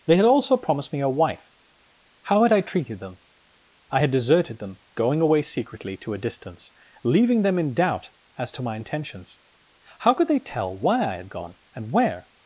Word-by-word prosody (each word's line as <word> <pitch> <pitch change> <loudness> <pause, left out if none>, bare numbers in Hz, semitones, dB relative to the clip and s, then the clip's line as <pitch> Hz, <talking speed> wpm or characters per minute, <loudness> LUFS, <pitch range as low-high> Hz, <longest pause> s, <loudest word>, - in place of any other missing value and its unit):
They 165 -1 +6
had 195 +5 +5
also 265 +1 +5
promised 155 - -2
me 150 - -4
a 140 -1 +1
wife. 155 +5 -1 0.7
How 205 +2 +4
had 235 - +5
I 210 -2 +6
treated 130 - -4
them? 95 -1 -13 0.7
I - - +2
had 150 - +3
deserted 130 0 +2
them, 95 -3 -11 0.2
going 125 +7 +1
away 155 -2 +4
secretly 110 -9 -4
to 110 - -8
a 100 - -6
distance, 95 -5 -6 0.3
leaving 225 - +4
them 190 -2 +2
in 150 -6 -1
doubt - - 0 0.3
as - - -5
to 130 - -5
my 115 -3 -4
intentions. 110 -4 -8 0.6
How 240 - +5
could 340 +5 +1
they 305 -4 +2
tell 95 - -5
why - - +1
I - - -3
had 90 +2 -12
gone, 85 -2 -11 0.2
and 110 -3 -10
where? - - +1
140 Hz, 195 wpm, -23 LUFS, 110-185 Hz, 0.7 s, They